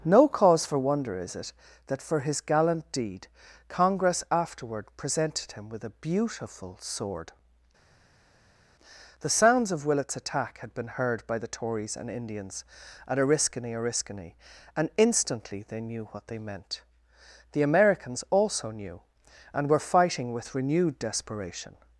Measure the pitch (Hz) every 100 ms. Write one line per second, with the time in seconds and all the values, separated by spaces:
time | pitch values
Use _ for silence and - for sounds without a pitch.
0 | 156 208 294 - 196 165 - 143 131 143
1 | 123 92 87 90 - _ - - - 135
2 | - 156 139 143 - 151 165 165 - 135
3 | 110 95 - - - - _ - 185 196
4 | 185 170 - 170 170 - 120 107 104 -
5 | 143 160 156 - - - 104 113 113 -
6 | 156 185 226 - 110 - 92 90 - -
7 | 104 85 82 - _ _ _ _ _ _
8 | _ _ _ _ _ _ _ _ - -
9 | - - 151 - 220 254 214 165 147 143
10 | 135 123 - 147 117 - 117 - 117 -
11 | 123 113 - 113 113 - 117 110 107 -
12 | 117 120 117 104 95 - - - - -
13 | - 131 135 151 - 127 120 117 117 -
14 | - 101 85 - - - - - 160 -
15 | 226 226 - 123 - 101 104 113 113 113
16 | 107 104 - 113 107 98 - - _ _
17 | _ _ - - _ 147 143 170 208 180
18 | 131 123 - 190 208 - 113 110 98 87
19 | _ _ _ - - - 143 151 - 180
20 | 180 - 123 120 - 135 135 160 175 135
21 | 113 - - 110 92 - - - _